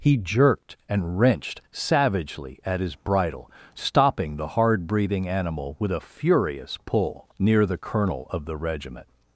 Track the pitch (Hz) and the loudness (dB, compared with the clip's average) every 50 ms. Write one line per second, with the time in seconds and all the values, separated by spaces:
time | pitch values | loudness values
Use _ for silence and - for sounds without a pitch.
0 | - 147 143 120 95 - 101 117 139 139 104 - _ - - _ _ - 104 101 | 6 4 4 4 2 -2 2 4 6 4 4 2 _ -20 -20 _ _ -2 -2 -2
1 | 87 82 87 95 113 131 110 71 - - - - _ _ - - - - 165 147 | -2 -2 0 4 4 4 4 2 -4 -12 -14 -14 _ _ -12 -10 -2 0 2 2
2 | 139 123 98 95 78 73 - - 69 65 67 - _ 95 92 90 92 87 69 _ | 2 2 0 -2 -4 -6 -10 -12 -12 -12 -14 -10 _ -4 -2 -2 -2 -4 -6 _
3 | _ 95 98 95 90 82 69 64 64 - - - - - _ - - - - 143 | _ 0 2 2 2 0 -4 -8 -16 -18 -20 -20 -20 -20 _ -10 -10 0 4 4
4 | 135 139 - - 90 76 73 73 78 - - 113 113 113 113 98 85 82 104 107 | 4 4 2 0 -4 -4 -4 -6 -8 -4 0 2 2 2 2 0 0 -2 0 0
5 | 104 92 101 95 92 90 92 95 90 85 80 76 69 69 73 _ 107 98 90 78 | 0 0 -2 -2 -2 -2 -2 -2 -2 -2 -4 -6 -6 -8 -4 _ -2 -2 -2 -4
6 | - - - - - 165 180 139 98 78 71 67 64 - - - _ - - 110 | -6 -10 -14 -4 0 2 2 2 2 -2 -4 -8 -10 -12 -14 -14 _ -2 0 0
7 | 92 69 - - - _ _ - 95 107 110 107 107 92 92 80 - - - 110 | 0 0 -6 -10 -20 _ _ 0 2 4 6 4 4 2 0 -6 -6 -4 -2 0
8 | 104 95 73 64 65 - - 87 73 - 80 76 80 82 80 76 69 67 62 57 | 0 0 -2 -4 -6 -8 -8 -8 -6 -8 -8 -6 -4 -4 -4 -6 -8 -12 -14 -14
9 | - _ _ _ _ _ _ | -16 _ _ _ _ _ _